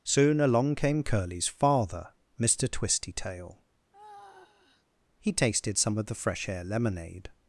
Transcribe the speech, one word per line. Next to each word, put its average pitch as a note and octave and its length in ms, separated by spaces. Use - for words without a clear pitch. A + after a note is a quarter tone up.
Soon D3+ 380
along C3+ 340
came D3 280
Curly's F2+ 440
father, G#2 640
Mister - 300
Twistytail. - 920
He G#3+ 140
tasted G#2+ 460
some G#2+ 200
of G#2+ 100
the A2+ 80
Fresh - 340
Air F2+ 160
lemonade. F2+ 640